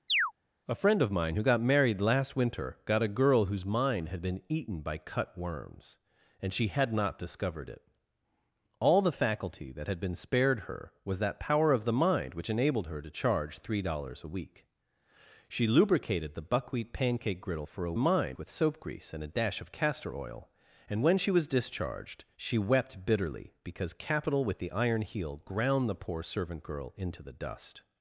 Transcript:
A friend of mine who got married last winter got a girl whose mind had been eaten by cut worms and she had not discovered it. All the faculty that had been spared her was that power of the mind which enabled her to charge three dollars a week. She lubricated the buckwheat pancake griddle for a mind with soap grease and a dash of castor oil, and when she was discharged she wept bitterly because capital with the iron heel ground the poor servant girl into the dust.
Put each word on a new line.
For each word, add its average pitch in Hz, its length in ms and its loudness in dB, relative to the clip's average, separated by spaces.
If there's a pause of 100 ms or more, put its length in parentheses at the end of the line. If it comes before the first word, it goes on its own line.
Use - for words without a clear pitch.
(680)
A - 80 -2
friend 208 240 4
of 107 120 4
mine 82 240 2
who 107 80 0
got 120 160 4
married 120 420 4
last 127 340 2
winter 113 500 -2
got 107 180 2
a 110 40 0
girl 120 360 6
whose 95 200 -2
mind 107 440 0
had 82 120 -6
been 92 280 -2
eaten 107 320 -4
by 78 180 -4
cut - 400 -6
worms 71 640 -8 (420)
and 95 100 -2
she 110 160 0
had 131 240 0
not 107 280 0
discovered 82 500 -6
it. - 160 -16 (920)
All 156 200 6
the 190 120 2
faculty 104 600 -2
that 76 140 -8
had 92 140 -2
been 90 160 -2
spared 127 460 2
her - 300 -10 (120)
was 95 160 -2
that 101 180 -2
power 151 340 4
of 113 120 2
the 117 80 2
mind 123 420 2
which 85 160 -4
enabled 117 380 2
her 78 120 -6
to 76 120 -10
charge 80 480 0
three 107 200 -2
dollars 76 440 -4
a 80 40 -10
week. 82 380 -8 (840)
She 117 200 0
lubricated 110 640 4
the 82 140 -10
buckwheat 120 440 -2
pancake 120 480 -2
griddle 78 280 -4
for 87 180 -6
a 85 100 -2
mind 131 420 0
with 78 140 -10
soap 156 280 0
grease - 360 -10
and 78 80 -6
a 78 100 -8
dash 113 280 -2
of 90 100 -12
castor 139 440 -4
oil, 58 340 -8 (380)
and 104 160 0
when 175 140 6
she 196 140 0
was 170 160 4
discharged 62 760 -4 (140)
she - 220 0
wept 101 440 0
bitterly 90 500 0 (100)
because 87 320 -6
capital 143 500 0
with 95 140 0
the 87 120 -4
iron 113 300 2
heel 85 360 -4
ground 123 520 0
the 98 60 0
poor 82 260 -4
servant 85 400 -4
girl 71 360 -6
into 90 260 -4
the 69 100 -12
dust. - 480 -10 (200)